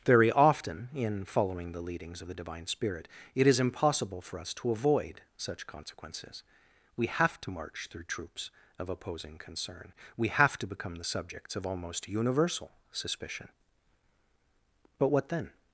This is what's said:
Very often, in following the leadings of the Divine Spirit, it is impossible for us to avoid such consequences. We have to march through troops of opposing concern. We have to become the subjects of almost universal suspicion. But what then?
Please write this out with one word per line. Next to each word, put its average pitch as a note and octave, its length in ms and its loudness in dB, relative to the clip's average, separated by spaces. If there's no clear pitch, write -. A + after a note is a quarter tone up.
Very A#2 280 8
often, B2 640 4
in G#2 300 -2
following F#2 460 0
the F2 100 -8
leadings E2+ 420 -8
of E2+ 40 -12
the F2 80 -8
Divine E2+ 320 -10
Spirit, F2+ 400 -4
it C3 120 6
is C3 140 8
impossible B2 600 2
for - 180 -8
us - 140 -10
to - 160 0
avoid A2+ 500 2
such - 300 -8
consequences. - 760 -14
We A#2 100 2
have - 360 0
to - 80 -8
march D#2+ 400 -10
through E2+ 140 -12
troops - 460 -8
of F2+ 100 -6
opposing E2 480 -8
concern. E2+ 560 -12
We A2+ 120 0
have C#3+ 320 4
to - 60 -2
become F#2 300 -8
the E2+ 80 -10
subjects - 500 -8
of F#2+ 120 -4
almost F2 420 -6
universal B2+ 640 0
suspicion. - 600 -8
But C3+ 100 4
what C#3 200 2
then? D#3+ 220 -4